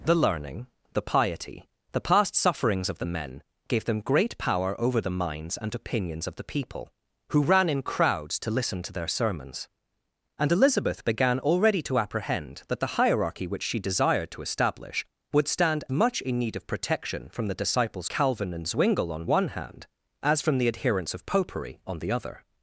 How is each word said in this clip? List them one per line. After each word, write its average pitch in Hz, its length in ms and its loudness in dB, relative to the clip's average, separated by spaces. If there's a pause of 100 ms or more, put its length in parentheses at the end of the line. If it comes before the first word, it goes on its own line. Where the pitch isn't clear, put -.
The 170 120 4
learning, 90 500 0 (280)
the - 100 0
piety, - 640 -2 (220)
the 120 100 -2
past 196 340 4
sufferings 104 540 2
of 90 80 -4
the - 80 -4
men 78 380 -6 (240)
gave 113 180 0
them 107 160 0
great 160 380 2
power 95 420 0
over 123 180 2
the 92 160 0
minds 82 420 -4
and 110 180 -4
opinions 87 500 -4
of 85 120 -8
the - 300 -4
people, - 220 -10 (400)
who 147 140 4
ran 185 260 4
in 139 140 0
crowds 95 560 0
to - 100 -4
listen 110 320 0
to - 120 -10
their 85 140 -4
sermons; 80 600 -2 (720)
and 147 120 2
Elizabeth 180 540 2
began 123 340 2
already 180 440 2
to 131 160 2
apprehend 101 680 -4
that - 120 -2
the - 180 -2
hierarchy 110 480 2
which 90 160 -4
she - 160 -4
desired 101 540 0
to - 100 -12
establish - 640 -2 (280)
would 147 140 4
stand 156 440 2
much 202 320 0
in 123 160 0
need 117 180 -2
of - 100 -8
protection - 640 -4
from 113 180 -4
the 98 160 -2
disciples 104 460 -2
Calvin 107 440 0
and 85 140 -6
Zwingle 113 460 2
on 82 160 -4
one 160 220 2
hand, 80 360 -10 (380)
as 151 180 2
from 143 160 2
the 123 120 4
adherents 104 440 0
of - 140 -10
popery 73 600 -2
on 87 120 -4
the 85 120 -2
other. 117 320 -4 (200)